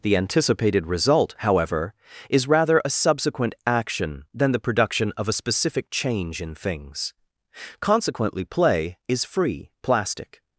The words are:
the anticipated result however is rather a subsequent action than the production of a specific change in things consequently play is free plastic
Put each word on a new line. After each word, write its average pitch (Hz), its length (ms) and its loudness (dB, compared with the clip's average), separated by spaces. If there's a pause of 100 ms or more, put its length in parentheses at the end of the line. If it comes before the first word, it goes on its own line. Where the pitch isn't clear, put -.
the 101 160 2
anticipated 98 680 2
result 104 520 2
however 87 540 0 (360)
is 131 180 2
rather 156 360 4
a 151 60 -2
subsequent 143 640 0 (120)
action 90 680 -2
than 135 180 2
the 123 80 0
production 110 580 0
of 104 100 -2
a 110 60 -2
specific - 580 -4
change 90 500 -4
in 80 140 -8
things 73 580 -6 (680)
consequently 113 640 0
play 90 520 2 (100)
is 123 180 -2
free 123 480 -4 (100)
plastic - 600 -4 (160)